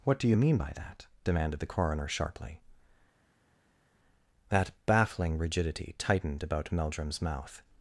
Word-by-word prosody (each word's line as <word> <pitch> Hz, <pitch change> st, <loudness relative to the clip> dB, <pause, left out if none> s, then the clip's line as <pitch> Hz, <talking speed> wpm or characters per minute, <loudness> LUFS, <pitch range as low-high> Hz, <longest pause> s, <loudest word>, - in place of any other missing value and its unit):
What 135 Hz, -1 st, +4 dB
do 125 Hz, -, +1 dB
you 115 Hz, -, +7 dB
mean 135 Hz, +5 st, +6 dB
by -, -, -4 dB
that?" -, -, -14 dB, 0.2 s
demanded 80 Hz, -4 st, 0 dB
the -, -, -7 dB
coroner 75 Hz, -5 st, 0 dB
sharply. -, -, -5 dB, 1.9 s
That 95 Hz, -1 st, +3 dB, 0.2 s
baffling 95 Hz, -7 st, +4 dB
rigidity 80 Hz, 0 st, -2 dB
tightened 80 Hz, -6 st, 0 dB
about 75 Hz, -1 st, -3 dB
Meldrum's 75 Hz, -2 st, -3 dB
mouth. 75 Hz, -5 st, -6 dB
85 Hz, 130 wpm, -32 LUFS, 75-95 Hz, 1.9 s, you